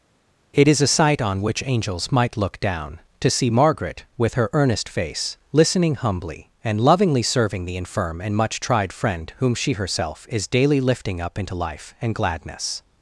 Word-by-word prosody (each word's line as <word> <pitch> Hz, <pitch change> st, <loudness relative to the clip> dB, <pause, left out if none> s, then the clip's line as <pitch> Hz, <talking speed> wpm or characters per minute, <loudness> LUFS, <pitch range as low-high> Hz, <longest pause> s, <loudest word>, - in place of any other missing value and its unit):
It 145 Hz, +1 st, +7 dB
is 150 Hz, -1 st, +6 dB
a 140 Hz, -, +5 dB
sight 150 Hz, +1 st, +5 dB
on 95 Hz, -5 st, -1 dB
which 110 Hz, +2 st, -2 dB
angels 110 Hz, -6 st, -2 dB
might 120 Hz, -3 st, +2 dB
look 100 Hz, -3 st, -3 dB
down, -, -, -4 dB, 0.2 s
to -, -, +2 dB
see 125 Hz, -, +2 dB
Margaret, 145 Hz, +6 st, +2 dB
with 115 Hz, 0 st, +1 dB
her 120 Hz, -5 st, +1 dB
earnest 135 Hz, -, +2 dB
face, -, -, -4 dB
listening 160 Hz, +1 st, +4 dB
humbly, 90 Hz, -, -5 dB
and 105 Hz, -2 st, -2 dB
lovingly 155 Hz, -, +5 dB
serving 105 Hz, -7 st, 0 dB
the 90 Hz, +1 st, -7 dB
infirm 90 Hz, -2 st, -5 dB
and 105 Hz, 0 st, -4 dB
much 110 Hz, 0 st, 0 dB
tried -, -, 0 dB
friend 80 Hz, 0 st, -4 dB
whom 125 Hz, -2 st, +1 dB
she -, -, 0 dB
herself -, -, -4 dB
is 100 Hz, -5 st, -3 dB
daily 135 Hz, +2 st, +3 dB
lifting 110 Hz, -8 st, -2 dB
up 85 Hz, +5 st, -7 dB
into 95 Hz, -2 st, -6 dB
life 85 Hz, -3 st, -8 dB
and 115 Hz, -3 st, -2 dB
gladness. 80 Hz, -4 st, -4 dB
115 Hz, 180 wpm, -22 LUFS, 95-135 Hz, 0.2 s, It